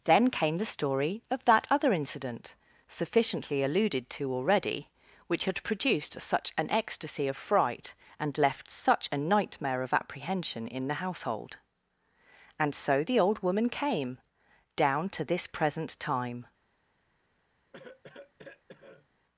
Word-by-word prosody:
Then 195 Hz, +10 st, +7 dB
came 160 Hz, -6 st, 0 dB
the 215 Hz, +4 st, +2 dB
story 145 Hz, +8 st, -1 dB
of 260 Hz, +1 st, -4 dB
that 225 Hz, -2 st, +6 dB
other 280 Hz, -3 st, +4 dB
incident, 135 Hz, -7 st, -5 dB, 0.3 s
sufficiently 170 Hz, -6 st, 0 dB
alluded 140 Hz, -, 0 dB
to 140 Hz, -3 st, -3 dB
already, 145 Hz, +3 st, 0 dB, 0.4 s
which 170 Hz, -, -1 dB
had 190 Hz, 0 st, -3 dB
produced 215 Hz, -, 0 dB
such -, -, +1 dB
an 160 Hz, -, -1 dB
ecstasy 155 Hz, -9 st, 0 dB
of 135 Hz, 0 st, -4 dB
fright -, -, 0 dB, 0.3 s
and 150 Hz, -1 st, -4 dB
left 140 Hz, -2 st, +1 dB
such -, -, +5 dB
a 145 Hz, -, -1 dB
nightmare 145 Hz, -6 st, 0 dB
of 130 Hz, -, -6 dB
apprehension 145 Hz, -6 st, -3 dB
in 130 Hz, +1 st, -6 dB
the 150 Hz, -, -2 dB
household. 180 Hz, -, -4 dB, 1.0 s
And 150 Hz, -2 st, +1 dB
so 140 Hz, 0 st, +3 dB
the 240 Hz, +7 st, +2 dB
old 210 Hz, +4 st, +3 dB
woman 205 Hz, +5 st, +1 dB
came 215 Hz, -, -3 dB, 0.6 s
down 145 Hz, +7 st, +2 dB
to -, -, -2 dB
this 175 Hz, +1 st, +3 dB
present 155 Hz, -1 st, -1 dB
time. 120 Hz, -1 st, -4 dB
155 Hz, 125 wpm, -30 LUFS, 135-200 Hz, 1.0 s, Then